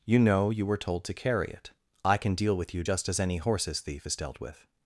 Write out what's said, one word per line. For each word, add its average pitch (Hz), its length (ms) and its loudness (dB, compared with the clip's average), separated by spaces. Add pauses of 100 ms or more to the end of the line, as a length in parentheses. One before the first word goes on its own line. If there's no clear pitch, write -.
You 113 120 4
know 104 320 6
you 110 160 -2
were 101 120 0
told 87 280 -4
to 101 80 -8
carry 113 340 -2
it. - 240 -16 (320)
I 98 140 4
can 101 160 0
deal 101 240 2
with 87 160 -4
you 87 100 -2
just 92 280 -2
as 90 100 -2
any 92 200 0
horses 98 420 -2
thief 71 260 -10
is - 100 -4
dealt 71 240 -10
with. - 280 -14 (180)